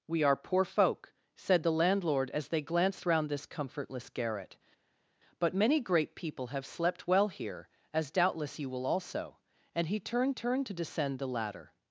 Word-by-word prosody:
"We 160 -1 +1
are 140 -1 +6
poor 185 +6 +1
folk," - - +2 0.2
said 180 -4 +3
the 165 - +3
landlord 160 -6 +2
as 150 0 -3
they 160 -2 0
glanced 175 +5 +1
round 160 -3 +2
this 145 -1 -3
comfortless 135 -4 -7
garret, 110 -6 -4 0.8
"but 170 0 +3
many 230 +11 +4
great 175 -9 +1
people 140 -5 -6
have 135 -1 -3
slept 170 +5 -2
well 190 +3 +5
here, 190 - -7 0.3
as 155 -2 -1
doubtless 175 -5 +1
you 145 -4 -4
will 130 0 -4
also," 295 - -3 0.4
and 170 -1 0
he 210 +3 0
turned 250 +6 0
turned 255 +1 -1
to 200 - -7
descend 145 -5 -2
the 135 - -3
ladder. 105 - -5
165 Hz, 175 wpm, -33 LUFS, 140-185 Hz, 0.8 s, are